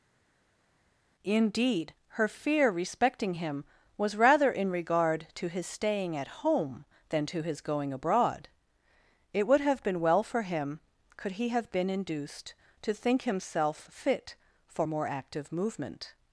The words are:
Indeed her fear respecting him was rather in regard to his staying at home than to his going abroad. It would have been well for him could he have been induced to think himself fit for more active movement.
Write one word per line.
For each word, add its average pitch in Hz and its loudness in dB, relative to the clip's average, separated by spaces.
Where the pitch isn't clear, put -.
Indeed 220 2
her 214 0
fear 294 2
respecting 190 0
him 151 -4
was 208 -2
rather 262 6
in 196 0
regard 165 2
to 180 -4
his 170 -6
staying 196 -2
at - -8
home 160 0
than 151 0
to 156 -4
his 156 -4
going 143 -2
abroad. 165 0
It 202 0
would 277 6
have 285 0
been 185 -2
well 165 4
for 226 -4
him 160 -4
could 196 -6
he 233 -4
have 233 -2
been 185 0
induced 170 -6
to 214 -4
think 247 0
himself 175 -2
fit - -2
for - -2
more 156 -2
active 139 -6
movement. 160 -6